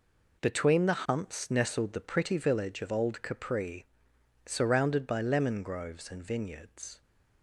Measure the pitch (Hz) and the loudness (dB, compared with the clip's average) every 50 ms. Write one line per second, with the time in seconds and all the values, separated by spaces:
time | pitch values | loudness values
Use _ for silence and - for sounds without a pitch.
0 | _ _ _ _ _ _ _ _ - 120 - - - 147 156 170 180 190 175 - | _ _ _ _ _ _ _ _ 0 0 0 4 6 6 6 6 6 4 2 0
1 | - - 127 156 - - - - - - 127 123 120 - - 127 113 104 - 107 | 0 0 0 0 -2 -6 -10 -10 -4 0 2 2 2 2 0 -2 -2 -2 -4 -8
2 | - - - 170 165 - 190 160 - 147 127 107 101 98 98 - 101 95 110 110 | -8 -2 -2 0 0 0 -2 0 2 2 2 2 0 -4 -6 -8 -6 -2 0 0
3 | 117 120 117 - - - 113 - - - 127 107 95 87 87 90 - _ _ _ | 0 0 -2 -4 -8 -8 -8 -8 -4 -2 -2 -2 -2 -4 -8 -12 -16 _ _ _
4 | _ _ _ _ _ _ _ _ _ - - - 123 113 123 127 135 147 143 143 | _ _ _ _ _ _ _ _ _ -10 -2 0 2 4 4 4 4 2 2 0
5 | 131 - 117 113 110 123 139 147 143 127 110 104 92 98 92 90 87 85 82 82 | 0 0 -2 0 0 2 2 2 2 2 0 -2 -4 -4 -6 -6 -6 -8 -10 -12
6 | - - 95 90 87 90 117 117 110 92 80 73 - - _ - - - - - | -12 -12 -12 -12 -6 -4 -4 -4 -4 -6 -8 -12 -16 -18 _ -16 -16 -16 -16 -18
7 | _ _ _ _ _ _ _ _ | _ _ _ _ _ _ _ _